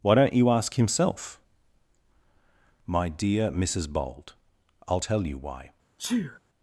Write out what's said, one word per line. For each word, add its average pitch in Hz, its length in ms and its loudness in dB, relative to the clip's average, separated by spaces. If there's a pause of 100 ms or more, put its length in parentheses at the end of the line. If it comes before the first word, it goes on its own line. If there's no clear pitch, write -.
'Why 104 140 4
don't 131 180 6
you 123 160 6
ask 117 240 0
himself?' - 640 0 (1500)
'My 87 200 0
dear 101 440 0
Missus 90 340 -2
Bold, 71 480 -8 (540)
I'll 90 120 0
tell 104 300 -2
you 69 100 -6
why. 65 360 -12 (920)